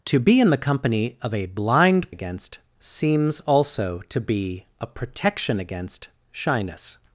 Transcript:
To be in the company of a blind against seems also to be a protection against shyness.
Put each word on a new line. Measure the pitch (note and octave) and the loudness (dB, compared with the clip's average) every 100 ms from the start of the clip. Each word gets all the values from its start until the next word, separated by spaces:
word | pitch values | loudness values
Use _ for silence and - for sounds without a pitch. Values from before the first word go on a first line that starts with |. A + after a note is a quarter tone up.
To | - C#3 | 2 2
be | C3+ B3+ | 6 6
in | A#3 | 6
the | C#3 | 4
company | C#3+ C#3 B2+ A2 A#2 - | 2 0 0 0 -2 -4
of | A#2+ | -4
a | G#2+ | -4
blind | F#2 F#2+ G#2 C3+ F#3 F#3 - | -4 -4 2 4 6 4 0
against | - F#2 F2+ - - _ _ | -10 -10 -10 -12 -16 _ _
seems | - - D#3 D3+ D3+ D3 | -10 -2 0 2 0 -2
also | - C#3+ D3 - F#2+ F2 - | 2 2 2 -2 -4 -4 -6
to | C3 | -4
be | G#2 G#2 F#2+ F#2 _ _ | -2 -2 -2 -8 _ _
a | A#2 | -12
protection | - A#2+ - G3+ - - G#2+ | -10 -10 -2 -2 -2 -4 -4
against | F2 F2+ F#2 - - _ _ | -4 -8 -8 -10 -16 _ _
shyness. | - - D#3+ F#2 C#2+ - - _ | -8 -2 -2 -2 -8 -14 -16 _